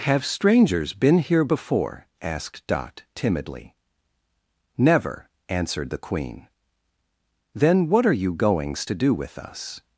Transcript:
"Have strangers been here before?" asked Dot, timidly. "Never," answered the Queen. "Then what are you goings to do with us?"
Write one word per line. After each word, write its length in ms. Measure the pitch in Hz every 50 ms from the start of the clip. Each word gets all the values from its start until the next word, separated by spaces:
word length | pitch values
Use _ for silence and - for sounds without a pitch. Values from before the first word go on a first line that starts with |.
"Have 240 | - 143 139 143 -
strangers 680 | - - - - 196 220 247 233 139 90 85 76 71 -
been 260 | - 131 139 165 185
here 240 | 147 - 170 165 156
before?" 640 | 123 160 - - - 143 104 73 52 - - _ _ _ _ -
asked 420 | 82 80 76 - - - - _
Dot, 380 | - 95 71 62 - _ - _ _ _
timidly. 640 | - - 117 92 76 69 73 67 60 58 - _ _ _ _ _ _ _ _ _ _ _ _ _ _ _ _ _ _ _ _ _
"Never," 540 | - 120 156 170 143 - 67 - - - _ _ _ _
answered 440 | - 92 90 87 - - - 71 64
the 80 | 67 67
Queen. 480 | - - 104 82 69 62 55 53 - _ _ _ _ _ _ _ _ _ _ _ _ _ _ _ _ _ _ _ _ _ _
"Then 340 | 110 143 160 180 190 175
what 200 | 151 185 226 247
are 40 | 220
you 220 | 147 101 92 92 85
goings 540 | 80 113 104 98 80 73 73 73 - -
to 100 | - 107
do 180 | 82 123 143
with 240 | 113 76 69 - -
us?" 440 | - - - - - - - - - _ _ _